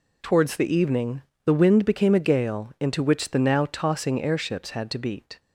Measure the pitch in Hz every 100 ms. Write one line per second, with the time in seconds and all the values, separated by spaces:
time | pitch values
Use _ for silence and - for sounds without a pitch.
0 | _ _ - 170 151 - 135 170 170 123
1 | 120 135 _ _ - 151 180 214 202 208
2 | 202 196 160 139 117 107 110 - 143 143
3 | 139 151 - 135 131 139 147 - 160 156
4 | 143 131 147 160 - 95 - 117 110 123
5 | 123 101 _ - _